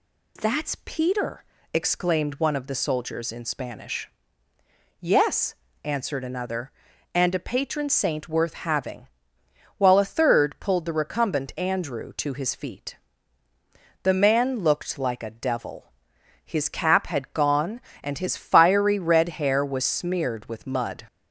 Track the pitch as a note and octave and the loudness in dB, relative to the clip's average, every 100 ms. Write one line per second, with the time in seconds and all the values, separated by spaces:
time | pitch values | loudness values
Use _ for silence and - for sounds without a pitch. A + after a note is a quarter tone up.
0 | _ _ _ - G#3+ C4+ - - - - | _ _ _ -4 -2 -2 -6 -10 -8 -2
1 | D#4+ F#4+ - - _ _ _ - - - | 0 0 -4 -8 _ _ _ -2 -2 -2
2 | F3 D#3+ D3 C#3 D#3 C#3+ C3 C#3 - B2+ | 0 2 0 0 0 0 -4 -6 -2 -2
3 | A#2+ A#2 A#2 A#2+ A#2 - B2+ A2 G#2 - | -2 -8 -8 -8 -10 -8 -8 -8 -8 -10
4 | - _ _ _ _ _ _ _ _ _ | -10 _ _ _ _ _ _ _ _ _
5 | E3+ A3 F4+ - - - _ _ D3+ C#3+ | 0 2 2 -2 -6 -10 _ _ -6 -4
6 | - C#3 B2+ B2+ A#2+ A#2 C3 _ _ _ | -4 -6 -6 -6 -6 -6 -8 _ _ _
7 | _ F3 F3+ F#3 - B3+ C#4 D4 D4 - | _ 0 2 0 -2 -2 -2 -4 -2 0
8 | F3+ D3+ D3+ D#3+ D#3+ - E3+ D3+ A#2+ G2 | -2 -4 -2 0 0 -2 -2 -2 -2 -12
9 | - _ _ _ _ _ _ _ F#3+ F#3+ | -18 _ _ _ _ _ _ _ 6 6
10 | G3 - D#4+ E3+ D3 - - F#3 E3 D#3 | 4 2 6 6 4 0 -2 0 0 -2
11 | D3+ A3 A3+ D3+ C3+ - F#3 F#3+ D3+ A#2+ | -2 0 0 0 -4 -4 -2 -2 -4 -6
12 | - - D3 C3 C3 - C#3 G2 - - | -8 -6 -6 -4 -6 -6 -8 -8 -14 -18
13 | _ _ _ _ _ _ _ _ _ _ | _ _ _ _ _ _ _ _ _ _
14 | F#3+ F#3+ G3+ A3+ B3+ B3+ E3 D3 - - | 0 4 4 4 0 0 2 0 -2 -4
15 | C3 B2 A2 A2+ B2+ A#2 E2+ D#2+ _ _ | -4 -4 -10 -6 -4 -2 -6 -14 _ _
16 | _ _ _ _ _ D#3 - - E3 F3+ | _ _ _ _ _ -4 -4 -2 4 4
17 | - D#3+ C3+ - D3 D3 E3+ A#3+ - - | 2 -4 -4 0 2 2 0 -6 -14 -12
18 | C#3+ C#3+ F#3 - - E3+ E3+ G3+ G3+ G3+ | -8 -6 -6 -6 4 8 8 6 2 0
19 | E3 E3 E3 D#3+ C#3+ C3+ C#3+ C3+ - - | 4 4 4 0 0 0 0 -2 -4 -4
20 | F3 F3+ C#3+ A2+ - A2+ - C3 G#2+ F#2+ | -4 -2 -2 -4 -8 -10 -4 -2 -2 -6
21 | A2 _ _ | -14 _ _